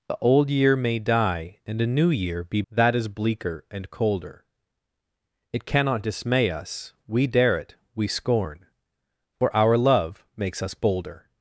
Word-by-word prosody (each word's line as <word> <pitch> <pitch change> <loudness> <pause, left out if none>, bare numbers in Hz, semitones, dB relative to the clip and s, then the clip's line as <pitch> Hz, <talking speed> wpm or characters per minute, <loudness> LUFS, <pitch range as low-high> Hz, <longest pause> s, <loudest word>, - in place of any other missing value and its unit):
The - - -5
old 140 +4 +4
year 135 -1 +4
may 120 -3 -1
die 105 -6 -1
and 110 +1 -6
a 115 - +1
new 150 +8 +3
year 90 - -2
be 105 +4 -2
That 120 +1 +3
is 115 -2 -1
bleaker 105 -6 -4
and 100 -2 -10
colder: 105 -7 -3 1.1
It - - -5
cannot 135 -5 +1
dismay 120 +2 0
us; - - -9
we 120 +6 +1
dare 125 0 +4
it, - - -13 0.2
we 110 -2 -2
scorn, 95 -9 -2 0.7
For - - 0
our 110 +2 +5
love 120 -8 +2
makes 95 -4 -5
us 95 0 -5
bolder. 95 -6 -3
110 Hz, 160 wpm, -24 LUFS, 100-125 Hz, 1.1 s, our